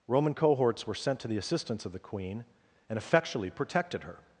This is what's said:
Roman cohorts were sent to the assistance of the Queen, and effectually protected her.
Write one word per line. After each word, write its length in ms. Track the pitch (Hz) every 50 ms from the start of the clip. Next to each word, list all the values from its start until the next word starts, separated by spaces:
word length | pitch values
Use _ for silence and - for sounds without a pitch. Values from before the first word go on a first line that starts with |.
| _
Roman 260 | - 120 139 151 156 143
cohorts 540 | - 160 156 143 127 131 117 110 - -
were 80 | 110 98
sent 240 | - - 139 135 -
to 60 | -
the 100 | 117 110
assistance 480 | 104 - - 165 165 - - 117 104 -
of 60 | 101
the 80 | 87 92
Queen, 460 | - - - 101 95 92 98 117 120 _ _ _ _ _ _ _ _ _
and 80 | 110
effectually 520 | 110 - - - 165 165 - - 123 95 92
protected 540 | - - 139 - - 180 180 - - - -
her. 200 | - 87 - - _ _ _